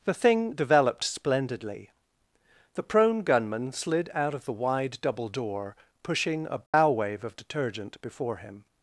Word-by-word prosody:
The 195 - +2
thing 230 +1 +3
developed 145 - +4
splendidly. 125 -6 -2 0.8
The - - -4
prone 220 0 +4
gunman 120 - +1
slid 165 +5 -1
out 145 -1 0
of 140 - -8
the - - -5
wide 130 +2 -2
double 115 -2 -3
door, 100 -3 -6 0.3
pushing 160 -2 -1
a - - -5
bow 155 0 +5
wave 105 -2 -2
of 110 -2 -9
detergent 115 -9 -6
before 115 -1 -6
him. 100 0 -17
130 Hz, 150 wpm, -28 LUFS, 110-155 Hz, 0.8 s, bow